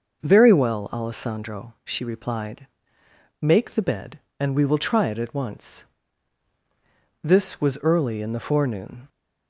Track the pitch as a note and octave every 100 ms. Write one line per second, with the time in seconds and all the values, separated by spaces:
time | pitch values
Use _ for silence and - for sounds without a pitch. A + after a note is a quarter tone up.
0 | _ _ C#3+ G3+ A#3+ E3+ B2 G#2+ G2+ A#2
1 | A#2 A2+ A#2+ A2 G#2+ G2+ A2+ _ - -
2 | A#2 A2+ - A#2 G#2+ - - _ _ _
3 | _ _ _ _ D3+ F3+ A#3+ - F3+ G#2
4 | - - _ _ C#3+ C3+ C#3 D3 - A3+
5 | D3 G#2+ A#2 C#3+ A#2+ - - - _ _
6 | _ _ _ _ _ _ _ _ _ _
7 | _ _ D3+ F#3+ - - D3 B2+ D#3+ E3+
8 | C3 A2 G#2+ A2+ - D3 C#3 G#2 G2 B2
9 | B2+ _ _ _